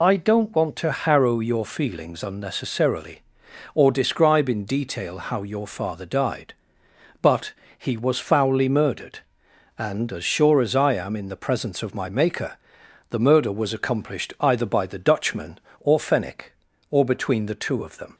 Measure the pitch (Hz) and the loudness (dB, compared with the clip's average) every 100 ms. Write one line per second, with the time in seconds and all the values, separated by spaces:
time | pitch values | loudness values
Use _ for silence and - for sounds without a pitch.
0 | 175 196 220 226 220 160 160 135 156 139 | 4 4 4 2 2 0 0 -2 -4 -2
1 | 165 147 123 117 113 117 104 - 139 87 | 4 4 6 2 0 -2 -2 -4 -4 -4
2 | 82 82 101 98 101 - - - 151 87 | -10 -8 -8 -6 -6 -6 -6 0 0 0
3 | 80 80 _ _ _ - - - 135 127 | -8 -20 _ _ _ -20 -6 4 4 4
4 | 127 - 156 156 131 110 104 139 135 - | -2 2 4 4 2 -2 -2 -4 -4 -6
5 | 90 87 - 113 101 104 104 - 101 85 | -8 -8 -6 -6 -6 -8 -8 -6 -6 -6
6 | 87 135 127 67 - - _ _ _ _ | -4 -2 -2 -4 -14 -20 _ _ _ _
7 | - _ 156 123 - - _ _ - 113 | -20 _ 2 2 -4 -16 _ _ -4 -2
8 | 123 127 - 151 135 135 131 143 151 - | -2 -2 2 4 4 2 2 2 0 -2
9 | - - _ _ _ _ _ - 107 101 | -12 -18 _ _ _ _ _ -8 -6 -4
10 | 117 90 - - 151 147 113 123 143 104 | -4 -4 -4 2 4 4 2 2 2 0
11 | 92 107 98 95 - 123 113 - 104 107 | -4 -6 -8 -8 -4 -2 -2 -6 -8 -6
12 | 92 104 170 - 85 - _ _ - - | -4 0 0 -2 -10 -10 _ _ -20 -20
13 | _ 113 123 156 120 101 107 110 - 117 | _ 2 6 6 4 -2 -4 -4 -2 -4
14 | - 95 - - 147 120 113 113 95 98 | -4 -10 -10 0 0 2 0 0 -2 -2
15 | 92 156 - - 117 - _ _ - 151 | 2 2 0 -6 -10 -14 _ _ 2 2
16 | - 143 78 - - _ _ _ _ 143 | 2 0 0 -12 -20 _ _ _ _ 0
17 | 127 127 - 113 104 107 - 127 80 - | 2 0 0 -2 -2 -6 -4 -4 -6 -12
18 | - | -16